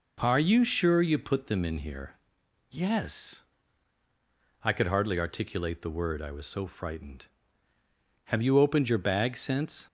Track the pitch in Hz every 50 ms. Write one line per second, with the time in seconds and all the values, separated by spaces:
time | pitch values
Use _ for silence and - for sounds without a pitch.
0 | _ _ _ - - 120 123 143 156 175 214 247 240 - - - 180 170 170 170
1 | 170 165 156 143 - - 139 135 - - 107 95 87 82 82 76 71 76 69 67
2 | 67 - - _ _ _ _ _ _ _ _ _ _ _ - - 175 196 226 208
3 | - 80 - - - - - - _ _ _ _ _ _ _ _ _ _ _ _
4 | _ _ _ _ _ _ _ _ _ _ _ _ - 113 104 - 110 87 92 98
5 | 104 107 95 85 85 85 - - 104 - - 92 87 82 82 - - 85 78 85
6 | 85 82 80 73 76 73 71 73 78 - - 101 98 87 - - - 80 80 80
7 | 76 71 69 62 - _ _ _ _ _ _ _ _ _ _ _ _ _ _ _
8 | _ _ _ _ _ - - 110 113 131 135 139 143 143 - 151 135 117 117 101
9 | 87 104 95 98 110 127 123 - - - 131 135 151 - - - - -